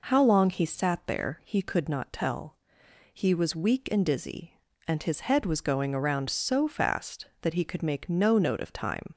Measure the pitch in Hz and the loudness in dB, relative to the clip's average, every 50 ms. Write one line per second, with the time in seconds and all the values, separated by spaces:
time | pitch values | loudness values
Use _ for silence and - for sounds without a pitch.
0 | - - 254 269 277 240 208 196 190 190 - - 170 - - - - 180 175 - | -2 2 4 6 6 8 8 6 6 4 2 0 -2 -2 0 -2 -2 -2 -2 -2
1 | _ - - - - 113 165 - _ - - 196 185 - - 180 143 151 151 135 | _ -6 -4 -4 -4 -6 -6 -8 _ -2 -2 -2 -2 2 -2 -2 0 0 -4 -4
2 | - _ - - - 135 120 - - 151 _ _ _ _ _ _ _ _ - _ | -4 _ -6 -4 -4 -2 -2 -4 -8 -12 _ _ _ _ _ _ _ _ -20 _
3 | _ _ _ - - 185 180 165 170 160 - 160 165 214 254 262 _ - - 208 | _ _ _ 0 2 2 4 4 2 -2 -2 0 2 2 2 2 _ -2 0 2
4 | 190 156 143 - - - - - 165 - _ _ _ _ _ _ _ - 160 151 | 2 2 0 -2 -2 -10 -10 -10 -12 -14 _ _ _ _ _ _ _ -4 -4 -2
5 | - 170 156 - - - 269 294 - 185 160 - - - 139 135 139 139 139 135 | -2 -4 -4 -4 0 0 0 2 2 0 -4 -2 0 -2 0 0 0 -2 -2 -2
6 | 139 147 143 139 135 131 - - - - 254 277 302 302 - - - - - - | -2 0 -2 -2 -4 -4 -6 -6 -2 0 0 0 0 0 0 -2 -2 -2 -2 -4
7 | - - - - - - _ _ - 165 160 175 170 - - 165 165 156 143 143 | -8 -12 -16 -16 -18 -20 _ _ -4 -2 -2 -2 -4 -2 -4 -4 -2 -2 -2 -4
8 | - - 170 175 196 214 226 220 175 143 110 - - - _ - - 95 - 50 | -4 -4 0 2 4 4 4 4 4 2 0 -2 -6 -8 _ -6 -6 -4 -4 -6
9 | - - - | -8 -12 -14